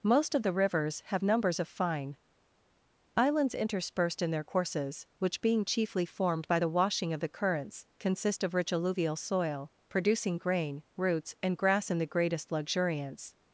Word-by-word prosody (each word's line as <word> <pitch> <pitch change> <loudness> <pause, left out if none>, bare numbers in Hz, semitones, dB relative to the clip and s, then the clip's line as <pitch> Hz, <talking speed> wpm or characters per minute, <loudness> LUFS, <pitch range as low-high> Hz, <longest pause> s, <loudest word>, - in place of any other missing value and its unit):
Most 265 +9 +4
of 285 - +3
the 200 -4 +1
rivers 170 -5 +1
have 190 -3 -1
numbers 195 -4 +3
of 175 - -1
fine 150 -7 -3 1.0
Islands 275 +2 +4
interspersed 180 -5 -1
in 165 - 0
their 155 -1 -1
courses, 155 -3 -2
which 185 -3 -1
being 225 -2 +3
chiefly 215 -4 0
formed 170 -3 -2
by 170 -1 +3
the 170 0 +2
washing 180 0 +2
of 155 - -5
the 165 - -2
currents, 175 -5 -2
consist 195 +1 -1
of 185 -1 0
rich 180 0 +1
alluvial 170 -2 0
soil, 155 -4 -2 0.2
producing 200 -1 +1
grain, 165 -5 -1
roots 180 -4 0
and 185 -1 0
grass 195 +1 +3
in 175 -3 0
the 165 - +1
greatest 170 0 -1
luxuriance. 155 -3 -2
180 Hz, 165 wpm, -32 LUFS, 160-195 Hz, 1.0 s, Most